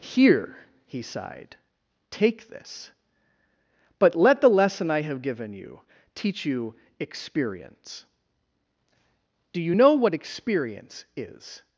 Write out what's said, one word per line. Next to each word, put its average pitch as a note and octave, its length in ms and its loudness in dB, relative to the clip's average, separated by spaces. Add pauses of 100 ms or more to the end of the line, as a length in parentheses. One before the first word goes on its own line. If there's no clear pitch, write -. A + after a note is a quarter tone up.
Here," F3+ 640 2 (180)
he B2 160 -12
sighed, - 540 -14 (540)
"take A3+ 400 -2
this; - 420 -20 (1080)
but F3+ 160 4
let B3+ 260 6
the C#4 80 6
lesson G3 420 2
I D3+ 120 -2
have C#3+ 180 -8
given A#2 320 -8
you F#2 280 -16 (340)
teach - 280 -6
you A#2+ 320 -4 (240)
experience. - 1040 -8 (1500)
Do F3 80 -6
you E3+ 140 -2
know C4 200 8
what A#3+ 200 2
experience C3+ 920 -6 (100)
is - 480 -14 (140)